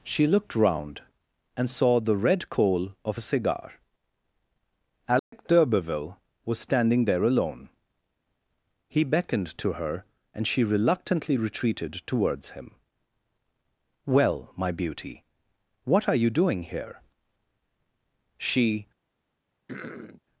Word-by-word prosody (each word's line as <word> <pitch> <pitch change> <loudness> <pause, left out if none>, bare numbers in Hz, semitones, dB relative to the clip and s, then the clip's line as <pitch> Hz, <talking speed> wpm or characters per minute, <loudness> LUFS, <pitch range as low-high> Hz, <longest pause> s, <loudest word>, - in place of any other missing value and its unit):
She 150 - +2
looked 205 - +1
round, 75 -10 +1 0.5
and 125 0 -1
saw 125 -1 +4
the 110 -2 +1
red 170 - +1
coal 95 -1 +1
of 110 +1 -4
a 115 - +2
cigar: - - -1 1.3
Alec - - -1
d'Urberville 95 - +2 0.3
was 115 0 -1
standing 120 -2 +2
there 90 -4 +1
alone. 125 +2 0 1.2
He 155 - +2
beckoned 135 - -2
to - - -2
her, - - -6 0.3
and 110 - -4
she 120 +3 +2
reluctantly 140 - +1
retreated 110 0 -2
towards - - -2
him. - - -16 1.3
"Well, - - +2
my 90 -1 -2
Beauty, 85 -3 -7 0.6
what 195 +10 +2
are - - +3
you 115 -1 +3
doing 155 - +1
here?" 85 - -9 1.4
She 110 -4 +1
115 Hz, 105 wpm, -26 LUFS, 100-130 Hz, 1.4 s, saw